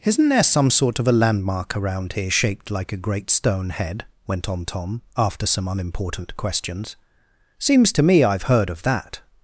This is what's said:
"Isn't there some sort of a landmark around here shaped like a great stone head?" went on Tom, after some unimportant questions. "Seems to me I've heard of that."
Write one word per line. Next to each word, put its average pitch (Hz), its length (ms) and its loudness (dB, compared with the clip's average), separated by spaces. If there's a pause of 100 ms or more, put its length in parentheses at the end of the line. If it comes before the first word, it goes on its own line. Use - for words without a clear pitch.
"Isn't 294 260 4
there 262 140 4
some 135 280 4
sort 123 260 0
of 120 100 0
a 127 40 4
landmark 101 640 0
around 95 360 -4
here 95 180 -4
shaped - 400 -2
like 95 220 -4
a 101 60 -6
great 98 320 -4
stone 95 400 0
head?" 90 360 -6 (200)
went 95 220 -4
on 90 160 -4
Tom, 95 380 -8 (160)
after 107 280 0
some 95 220 -2
unimportant 92 680 -6
questions. 95 600 -6 (640)
"Seems 254 360 4
to 151 80 4
me 165 220 6
I've 101 200 0
heard 110 260 2
of 85 140 -10
that." - 360 -4 (240)